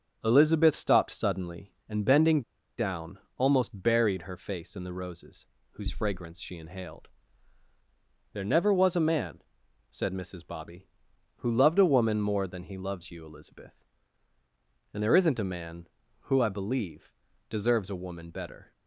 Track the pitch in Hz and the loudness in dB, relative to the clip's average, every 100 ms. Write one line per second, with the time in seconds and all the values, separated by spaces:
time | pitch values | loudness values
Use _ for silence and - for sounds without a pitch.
0 | _ _ 113 127 151 156 160 - - 120 | _ _ 4 6 6 6 4 2 4 4
1 | - - 104 95 87 87 98 _ - 107 | 4 -2 -2 -2 -6 -8 -14 _ -4 -2
2 | 101 143 160 156 117 _ _ - 104 87 | 4 6 6 2 -2 _ _ -4 -2 -2
3 | 82 87 _ - 135 139 120 95 113 117 | -8 -14 _ 0 2 4 2 -2 2 4
4 | 113 95 98 90 - 92 87 95 90 90 | 2 0 -6 -10 -6 -6 -6 -8 -6 -6
5 | 90 85 78 85 - _ _ - 101 - | -6 -8 -14 -18 -20 _ _ -6 -2 0
6 | 107 90 85 85 - 87 80 92 87 82 | 0 -2 -8 -12 -10 -10 -8 -8 -10 -12
7 | - _ _ _ - - _ _ _ _ | -20 _ _ _ -20 -20 _ _ _ _
8 | _ _ _ 104 95 147 196 190 185 175 | _ _ _ -6 0 2 2 2 2 2
9 | 160 160 90 67 _ _ _ _ _ - | 0 0 -2 -10 _ _ _ _ _ -6
10 | 101 95 87 87 - 82 85 87 _ _ | -4 -4 -8 -12 -10 -10 -10 -14 _ _
11 | _ _ _ _ 120 117 147 170 185 135 | _ _ _ _ -2 4 4 6 4 4
12 | 113 107 104 101 95 90 82 95 95 95 | 4 2 0 0 -2 -6 -8 -6 -6 -6
13 | - 85 80 76 78 - - _ _ _ | -8 -12 -12 -14 -16 -18 -20 _ _ _
14 | _ _ _ _ _ _ _ _ _ 104 | _ _ _ _ _ _ _ _ _ -2
15 | 104 165 175 113 95 87 82 85 85 _ | 2 4 4 0 -2 -4 -8 -10 -14 _
16 | _ _ - 135 113 98 98 131 92 80 | _ _ -2 0 2 -2 -4 -2 -4 -10
17 | _ _ _ _ _ 107 104 117 95 92 | _ _ _ _ _ -2 0 0 0 -6
18 | 90 85 82 92 87 53 - _ | -6 -8 -10 -8 -10 -12 -20 _